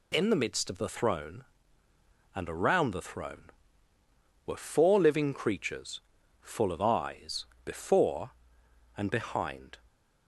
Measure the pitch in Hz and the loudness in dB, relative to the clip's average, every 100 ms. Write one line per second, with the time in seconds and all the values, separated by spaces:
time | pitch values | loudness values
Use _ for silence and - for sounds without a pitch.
0 | _ 147 202 196 110 - - 98 101 - | _ 0 2 2 2 -2 -6 -6 -6 0
1 | 117 82 73 110 - _ _ _ _ _ | 0 0 -4 -14 -20 _ _ _ _ _
2 | _ _ _ 98 85 82 113 180 139 90 | _ _ _ -8 -6 0 2 2 2 -2
3 | - - 73 73 - _ _ _ _ _ | -8 -10 -10 -12 -20 _ _ _ _ _
4 | _ _ _ _ - - - - 170 208 | _ _ _ _ -10 -8 -2 4 6 8
5 | 160 151 147 131 123 95 - 65 65 - | 6 4 -2 -2 -2 -2 -6 -8 -12 -16
6 | _ _ _ _ - - 101 80 107 104 | _ _ _ _ -14 -2 -2 2 2 2
7 | 71 71 - - - _ - - - 196 | 0 -10 -10 -10 -10 _ -12 -12 2 4
8 | 110 73 110 - _ _ _ _ _ - | 4 0 -10 -16 _ _ _ _ _ -6
9 | 101 110 - - 82 67 - - _ _ | -2 -2 -2 -4 -4 -8 -16 -20 _ _
10 | _ _ | _ _